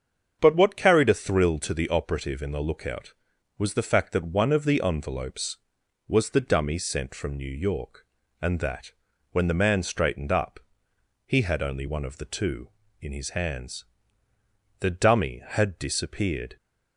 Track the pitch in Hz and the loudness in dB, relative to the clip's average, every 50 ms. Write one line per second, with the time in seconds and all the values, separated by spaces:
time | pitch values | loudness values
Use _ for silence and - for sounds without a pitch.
0 | _ _ _ _ _ _ _ _ - 156 156 170 190 208 - - - 196 175 160 | _ _ _ _ _ _ _ _ 4 6 8 6 4 4 2 2 6 6 8 8
1 | 135 110 101 - - - 98 95 90 87 80 73 - - 82 80 85 - 85 82 | 6 6 2 2 0 0 4 4 4 4 2 -2 -4 -4 -2 -2 0 0 0 0
2 | - - 85 73 - 71 67 67 71 71 73 73 73 80 78 - - 71 60 - | 0 -2 -6 -4 -4 -6 -6 -6 -6 -6 -4 -4 -2 -4 -4 -6 -6 -8 -8 -8
3 | - - _ _ _ _ _ _ _ _ _ - 101 104 - 120 110 - - 101 | -12 -18 _ _ _ _ _ _ _ _ _ -4 -4 -2 -2 -4 -2 2 2 2
4 | - - - 95 80 82 85 101 110 135 147 151 147 147 147 139 - 92 82 76 | 2 2 -2 -2 -2 0 0 0 2 2 2 0 2 2 0 2 2 0 0 -2
5 | 69 73 65 64 65 65 - - - - - _ _ _ _ _ _ _ _ _ | -4 -6 -8 -8 -8 -8 -8 -8 -10 -10 -10 _ _ _ _ _ _ _ _ _
6 | _ - 92 110 - - - - - - - 80 76 73 78 90 - - - 71 | _ 2 2 2 2 4 0 0 2 2 0 0 2 -2 -4 -4 -6 -4 -6 -6
7 | 65 64 - - - 73 71 69 67 67 67 69 87 101 90 67 64 _ _ - | -6 -6 -10 -8 -8 -6 -6 -6 -8 -8 -8 -4 -4 -4 -4 -4 -8 _ _ -20
8 | _ _ _ _ _ _ _ _ 82 87 90 80 78 67 64 - - - _ _ | _ _ _ _ _ _ _ _ -2 -2 0 0 -2 -4 -6 -8 -14 -20 _ _
9 | _ _ _ _ _ _ _ 90 90 87 82 85 101 107 104 95 87 - - - | _ _ _ _ _ _ _ 2 2 2 2 4 4 4 4 2 0 -4 -2 0
10 | 85 73 - 64 71 71 90 87 - - _ - _ _ _ _ _ _ _ _ | 0 0 0 -4 -4 0 0 0 -2 -4 _ -20 _ _ _ _ _ _ _ _
11 | _ _ _ _ _ _ - 135 113 90 82 73 71 69 67 67 69 73 76 76 | _ _ _ _ _ _ 0 0 2 0 -2 -2 -2 -4 -4 -6 -6 -6 -6 -6
12 | 71 65 - - 73 - - - 107 87 65 58 62 - _ _ _ _ _ _ | -6 -8 -10 -12 -12 -12 -6 -4 -4 -4 -4 -6 -12 -18 _ _ _ _ _ _
13 | - 76 69 69 69 - - 87 87 82 71 62 62 62 - - - _ _ _ | -10 -10 -8 -8 -10 -8 -6 -4 -4 -4 -6 -8 -10 -12 -14 -16 -16 _ _ _
14 | _ _ _ _ _ _ _ _ _ _ _ _ _ _ _ _ - 95 87 - | _ _ _ _ _ _ _ _ _ _ _ _ _ _ _ _ -4 -4 -2 4
15 | - 107 117 113 82 67 60 64 - - - - 107 101 87 _ - - - - | 4 6 6 6 2 -2 -6 -12 -14 -6 0 0 0 0 0 _ -8 -6 -4 -6
16 | - 78 - - 107 92 76 62 62 64 - _ _ _ _ _ _ _ _ | -6 -8 -4 -4 -2 -2 -2 -4 -6 -10 -14 _ _ _ _ _ _ _ _